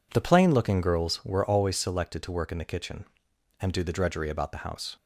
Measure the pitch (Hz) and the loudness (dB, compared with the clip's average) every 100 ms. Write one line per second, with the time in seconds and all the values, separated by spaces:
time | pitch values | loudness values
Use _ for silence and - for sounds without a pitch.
0 | _ 117 - 175 185 131 110 95 87 85 | _ -2 6 6 8 6 4 2 2 0
1 | 82 - - 95 104 104 98 95 - 90 | 0 -4 -2 -2 2 2 2 -2 -2 -2
2 | 85 82 - 87 80 82 78 87 - 71 | -4 -6 -6 -6 -4 -6 -6 -8 -8 -12
3 | - _ _ _ _ _ 95 92 87 82 | -14 _ _ _ _ _ -4 -2 -2 0
4 | 87 80 76 76 71 - - - - - | -2 -2 -4 -4 -6 -6 -10 -10 -12 -12